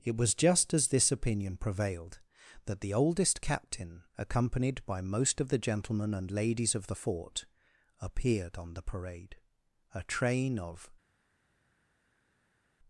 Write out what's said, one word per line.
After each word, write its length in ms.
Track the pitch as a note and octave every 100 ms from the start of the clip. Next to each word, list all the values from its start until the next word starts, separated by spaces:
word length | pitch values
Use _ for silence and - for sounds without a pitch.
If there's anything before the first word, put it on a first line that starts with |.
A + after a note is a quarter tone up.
It 140 | A#2+ A2+
was 180 | A#2+
just 380 | - D#3+ F3+ -
as 140 | D#3+ -
this 240 | C3 -
opinion 460 | C#3+ B2+ G#2 G2 F2+
prevailed 600 | A2+ F#2+ G2+ E2+ E2 - - _ - -
that 160 | - G2
the 120 | G2+
oldest 460 | G2+ D3+ F3 F3 -
captain, 640 | - D3 - - F2 E2+ - -
accompanied 680 | G#2 A#2+ A#2+ B2+ B2+ C3
by 160 | - F#2
most 380 | F#2+ G2+ C3+ -
of 100 | C3+
the 100 | C3+
gentlemen 560 | A#2 G#2+ - G#2+ G#2+
and 160 | G2 F#2+
ladies 420 | G2+ A2 A2+ A2+
of 140 | A2 F#2+
the 80 |
fort, 540 | G2 - F2 - - - _ _ _ _ _
appeared 560 | F#2 - B2+ G#2+ F2 -
on 180 | F2
the 80 | E2+
parade. 540 | - F#2+ F2+ F2 F#2 - _ _ _ _ _
A 100 | -
train 520 | - - B2 B2+ C3 A#2
of 340 | E2+ E2+ - - _ _ _ _ _ _ _ _ _ _ _ _ _ _ _ _ _ _